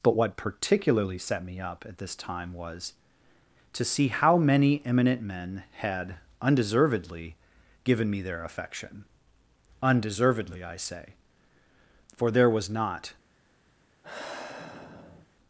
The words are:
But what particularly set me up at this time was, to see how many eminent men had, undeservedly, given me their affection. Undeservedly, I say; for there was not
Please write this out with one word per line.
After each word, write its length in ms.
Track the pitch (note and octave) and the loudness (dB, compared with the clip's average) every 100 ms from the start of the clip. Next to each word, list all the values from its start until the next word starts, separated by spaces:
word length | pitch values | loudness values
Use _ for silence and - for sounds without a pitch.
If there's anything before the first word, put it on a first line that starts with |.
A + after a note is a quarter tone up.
But 120 | B2 | 4
what 220 | G#2+ A2 - | 4 0 -2
particularly 800 | A2 - - G3+ E3 A2+ F#2+ F#2 | -8 -6 2 2 4 2 0 -4
set 280 | - G2 | -4 -6
me 140 | F2+ F2+ | -6 -8
up 260 | F#2 E2+ - | -8 -10 -14
at 100 | F2+ | -12
this 180 | F#2+ | -12
time 380 | - - F2 F2 | -10 -8 -8 -8
was, 400 | F2 E2+ E2+ - _ _ _ _ _ _ _ _ | -10 -10 -10 -14 _ _ _ _ _ _ _ _
to 120 | - | -4
see 240 | B2+ - C#3 | -2 0 0
how 260 | - D3+ | 4 4
many 460 | F3 D3 C#3 C#3+ C#3+ | 6 4 4 4 2
eminent 360 | B2+ B2 B2+ B2 | 2 4 4 2
men 420 | G#2 F#2 F2 F#2+ - | -6 -8 -10 -10 -14
had, 420 | - G#2 F#2 F2+ - _ _ | -6 -4 -4 -8 -12 _ _
undeservedly, 960 | B2+ C#3 G2+ A2+ D#3 A2 E2 E2 E2 - _ _ _ _ | 2 2 4 4 4 2 -4 -12 -14 -16 _ _ _ _
given 260 | - A#2 A2 | 0 2 2
me 120 | G2+ | -2
their 220 | F#2 E2+ | -4 -6
affection. 640 | E2 - - - - G#2 - _ _ _ _ _ _ _ | -8 -10 -10 -12 -14 -16 -20 _ _ _ _ _ _ _
Undeservedly, 800 | C3 B2+ G#2+ G2 B2+ A2+ F2 F2 | 2 4 2 2 2 2 -4 -10
I 140 | F2 | -12
say; 380 | F2 - F2 - - _ _ _ _ _ _ _ _ _ | -10 -10 -12 -16 -20 _ _ _ _ _ _ _ _ _
for 160 | - A#2+ | 0 4
there 180 | A2+ B2 | 6 6
was 220 | A2 G2 | 4 0
not 420 | A2 G#2+ E2+ - - _ _ _ _ _ _ _ _ - - - - - - - - - - - - _ _ | -2 -2 -4 -12 -20 _ _ _ _ _ _ _ _ -18 -14 -12 -12 -14 -14 -16 -18 -18 -20 -20 -20 _ _